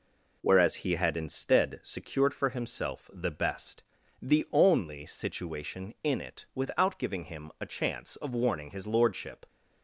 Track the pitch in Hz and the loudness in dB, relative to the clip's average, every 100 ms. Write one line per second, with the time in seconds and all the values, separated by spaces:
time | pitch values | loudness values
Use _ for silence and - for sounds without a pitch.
0 | _ _ _ _ 92 95 87 - 92 85 | _ _ _ _ 4 6 6 2 -2 2
1 | 85 80 78 - - 127 73 - - - | 0 0 -4 -6 4 4 4 -4 -8 -10
2 | - 135 135 - 135 123 117 - 73 67 | -4 0 0 2 -2 -2 -6 -2 -4 -4
3 | - 90 87 76 82 - - - _ _ | -12 -4 -4 0 -2 -2 -10 -12 _ _
4 | _ _ 131 156 - 151 190 147 80 73 | _ _ 2 2 2 4 6 4 0 -8
5 | 73 - 98 - 87 76 78 95 98 - | -10 -4 -4 -4 -4 -4 -6 -8 -8 -4
6 | 151 120 65 - - 131 135 - 190 - | -2 -2 -4 -12 -10 -4 -2 0 0 0
7 | 113 92 82 80 78 - - - 139 65 | -4 -4 -6 -10 -10 -10 -10 -4 -4 -4
8 | - - 139 120 120 82 73 98 98 113 | -10 -8 -4 0 0 0 -6 -8 0 4
9 | 117 - - 62 - _ _ _ | 4 2 -10 -12 -20 _ _ _